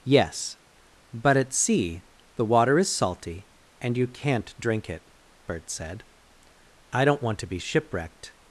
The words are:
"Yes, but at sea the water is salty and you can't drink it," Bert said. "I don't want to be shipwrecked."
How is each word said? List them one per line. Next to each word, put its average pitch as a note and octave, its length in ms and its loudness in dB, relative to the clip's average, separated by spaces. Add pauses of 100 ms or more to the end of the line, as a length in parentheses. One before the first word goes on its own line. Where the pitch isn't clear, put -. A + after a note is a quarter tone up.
"Yes, B2+ 540 2 (560)
but C3+ 240 2
at C3 160 0
sea F#2 500 0 (320)
the A#2+ 100 0
water A#2+ 340 6
is F#3+ 100 0
salty F2+ 580 -4 (320)
and B2 180 -2
you B2+ 100 -2
can't B2 520 -4
drink A2 300 -4
it," E2 140 -10 (420)
Bert E2 240 -8
said. F2 340 -10 (880)
"I B2+ 120 2
don't C#3+ 160 4
want A2 180 -4
to G2+ 80 -8
be F#2 120 -6
shipwrecked." - 760 -4 (160)